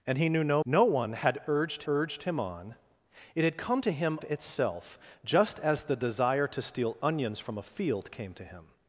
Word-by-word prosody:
And 130 0 0
he 165 +2 +3
knew 160 0 +2
no; 150 0 +3
no 230 - +6
one 120 - +1
had 125 +2 +1
urged 150 0 0
urged 145 0 0
him 175 -4 -2
on, 95 0 -7 0.6
it 160 - +1
had 165 0 +3
come 250 +8 0
to 220 - +2
him 155 -2 -1
itself, 150 +1 -4 0.3
just 210 - +3
as 155 -1 +1
the 140 - 0
desire 125 +3 +1
to - - -6
steal 120 -3 -3
onions 135 -8 -1
from 110 -3 -8
a 100 - -8
field 100 -1 -4
came 105 -7 -10
to 95 - -15
him. 90 -4 -18
145 Hz, 205 wpm, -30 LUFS, 115-155 Hz, 0.6 s, no